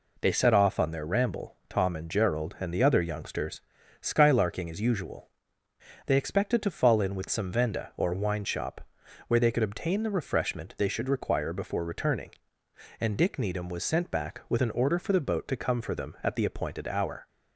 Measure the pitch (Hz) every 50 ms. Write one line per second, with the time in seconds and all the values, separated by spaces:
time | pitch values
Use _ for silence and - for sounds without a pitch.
0 | _ _ _ - - 98 90 - - 120 113 101 101 95 - - 90 80 80 80
1 | 76 80 90 117 127 110 - - - - - _ _ _ - 107 92 92 87 78
2 | 82 82 - 101 110 101 78 78 78 87 - - 95 85 85 92 120 143 139 98
3 | 85 82 78 - - - - 85 78 80 - - _ _ _ _ _ _ - _
4 | - - - - 151 151 139 113 92 87 - - 87 85 82 92 107 123 117 98
5 | 92 67 - - - _ _ _ _ _ _ _ _ _ _ _ - - - -
6 | - - 135 135 - - - 196 208 - - 226 - 196 - - - 120 113 107
7 | 101 92 98 95 92 - - - 98 92 90 117 123 120 87 - - - _ -
8 | 92 87 90 95 104 104 104 107 101 - - - 65 65 _ - - - _ _
9 | _ - - - - _ 117 117 120 117 113 120 113 101 104 - - 165 185 208
10 | 220 220 202 180 - - - 85 80 - - 82 80 95 - - 101 95 - -
11 | 127 131 139 - - - 85 76 76 76 87 95 90 - - 87 85 85 82 -
12 | - 151 135 85 65 - - _ _ _ _ _ _ _ _ - - - - -
13 | 110 110 104 104 165 196 - - 120 95 85 90 87 87 90 87 - - 160 170
14 | 175 - - 80 76 78 - - - - 127 117 127 113 - 117 127 143 165 175
15 | - - 190 180 139 - 87 80 - - 135 - - - 123 120 110 - 90 76
16 | 69 69 - - - - - - 107 98 _ - - 76 - 78 78 - - 101
17 | 98 78 - - - _ _ _ _ _ _